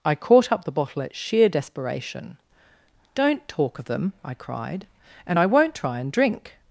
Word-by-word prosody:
I 150 - +2
caught 245 - +6
up 210 -6 0
the - - -7
bottle 145 -1 -3
at 130 - -10
sheer 225 -1 +4
desperation. 150 -5 -7 0.8
"Don't 285 +1 +1
talk 145 -6 -3
of 140 - -12
them," 180 +12 -4
I 130 - -9
cried, 165 - -9 0.4
"and 175 -1 +1
I 170 - +6
won't 300 +10 +4
try 120 -2 -5
and 135 +2 -7
drink. 250 -3 0
180 Hz, 180 wpm, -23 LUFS, -, 0.8 s, caught